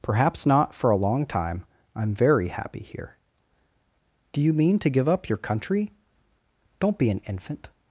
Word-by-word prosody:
"Perhaps 130 +9 +1
not 145 +1 +4
for - - +1
a 105 - +5
long 105 +10 0
time. 85 - -5 0.3
I'm 110 -1 -2
very 120 -3 +3
happy - - -9
here." - - -14 1.1
"Do 145 - -2
you 160 +2 +4
mean 165 +7 +3
to 155 - +1
give 135 +1 +2
up 185 +2 0
your 110 - -1
country?" 190 - -3 0.9
"Don't 200 +1 +1
be 125 - +2
an 100 -2 -2
infant!" 95 -4 -10
130 Hz, 165 wpm, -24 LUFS, 105-155 Hz, 1.1 s, a